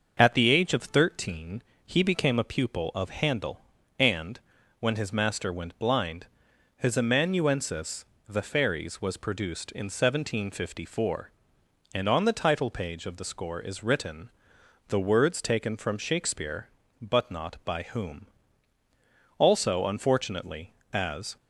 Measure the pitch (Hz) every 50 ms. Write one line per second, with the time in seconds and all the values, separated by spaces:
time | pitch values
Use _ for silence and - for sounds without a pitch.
0 | _ _ _ - 117 120 - 131 117 117 135 170 180 - - 127 - - - 143
1 | 160 180 - - - 107 87 80 80 82 92 120 _ _ _ _ _ - - 170
2 | 185 190 180 - - 143 120 117 110 - - - 131 113 - 90 82 - - 92
3 | 92 - - - - 151 131 104 76 73 - - _ _ _ _ _ _ _ -
4 | 135 123 92 80 80 87 117 - _ _ _ _ _ _ _ _ - 113 110 104
5 | 107 92 110 104 107 110 107 - - 98 87 87 85 85 - _ 113 117 131 127
6 | 92 82 80 85 - _ _ _ _ _ _ _ _ _ _ _ - 127 117 131
7 | 120 117 123 135 160 180 190 180 160 147 139 139 - - - 78 80 - - -
8 | - _ _ _ _ - 101 104 - - - 147 143 110 85 76 80 85 - -
9 | - 95 92 - - 110 101 95 104 90 85 - - - - - 101 98 - -
10 | 135 127 127 151 151 - - 110 101 98 - - 92 - - - 104 - - -
11 | 113 98 80 - - - _ _ _ _ _ _ _ _ _ _ _ _ - 98
12 | 95 101 117 156 202 226 220 - - 165 151 - 139 117 - - 92 85 85 80
13 | - 98 87 87 92 - - - 95 85 85 87 - - 95 - 104 110 139 -
14 | - 85 78 78 117 117 _ _ _ _ _ _ _ _ _ _ _ - 110 101
15 | 95 98 107 113 135 170 - - - - 117 110 - 113 110 - - 113 104 104
16 | - - 160 175 - - - - 78 76 76 87 - _ _ _ _ _ _ _
17 | 117 101 - 123 - - 92 80 80 85 - - _ - 85 85 85 - - 120
18 | 101 82 71 - - _ _ _ _ _ _ _ _ _ _ _ _ _ _ _
19 | _ _ _ _ _ _ _ _ 151 175 208 - - 110 92 90 98 95 101 110
20 | - 135 131 127 - - 98 87 - 87 80 78 85 - _ _ _ _ - 104
21 | 92 82 73 78 104 - - _ _